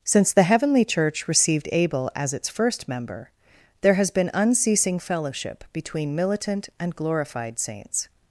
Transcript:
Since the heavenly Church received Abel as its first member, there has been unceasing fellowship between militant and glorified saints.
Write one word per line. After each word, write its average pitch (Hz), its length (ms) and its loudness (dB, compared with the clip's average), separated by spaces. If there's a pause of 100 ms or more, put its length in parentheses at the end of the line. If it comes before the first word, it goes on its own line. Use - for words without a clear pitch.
Since - 300 4
the 196 100 6
heavenly 233 400 4
Church 156 440 0
received 156 440 2
Abel 151 440 0
as 143 180 -4
its - 160 -8
first - 380 -2
member, 120 420 -8 (520)
there 196 140 6
has 190 160 2
been 180 220 0
unceasing 208 680 2
fellowship - 640 -6 (100)
between 151 420 -4
militant 202 540 -2 (100)
and 175 160 -4
glorified 143 640 -4
saints. - 480 -8 (240)